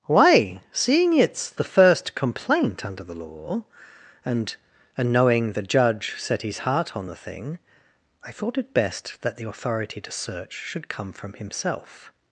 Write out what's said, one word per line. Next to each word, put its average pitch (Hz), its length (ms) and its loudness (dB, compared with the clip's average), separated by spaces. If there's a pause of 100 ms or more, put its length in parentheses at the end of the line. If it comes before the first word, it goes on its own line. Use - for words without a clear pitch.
"Why, 180 640 4
seeing 339 440 2
it's - 360 2
the - 120 -4
first - 520 4
complaint 139 680 0
under 95 200 -8
the 87 100 -12
law, 82 520 -8 (600)
and 117 300 -2 (420)
and 123 160 0
knowing 120 400 4
the 101 100 -4
judge 117 560 2
set - 240 -4
his 107 180 -6
heart 139 360 -2
on 95 120 -6
the 87 100 -10
thing, 107 420 -10 (640)
I - 80 -14
thought 214 280 -6
it - 140 -6
best - 500 -2
that 117 160 -4
the 113 100 -8
authority 110 540 -6
to - 100 -14
search - 400 -10
should - 360 -10
come 98 240 -8
from 98 220 -12
himself. - 800 -10 (200)